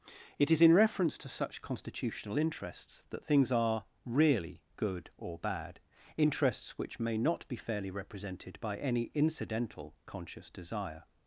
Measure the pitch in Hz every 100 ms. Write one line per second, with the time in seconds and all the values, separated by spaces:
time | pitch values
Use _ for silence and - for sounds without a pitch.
0 | - - - - 147 151 165 170 214 -
1 | 175 - - - 143 - - 120 - -
2 | 120 - 104 117 160 - 92 - - -
3 | _ - - 147 120 123 113 110 - _
4 | - 123 156 113 82 82 _ - 107 90
5 | - _ 101 85 104 90 80 - _ _
6 | - - 151 - 135 - - - - -
7 | 117 110 135 170 - 117 - 104 98 98
8 | 92 101 95 92 - - 110 101 139 120
9 | - 151 156 - 101 110 120 - 73 -
10 | - 98 85 - - - 87 107 92 80
11 | - _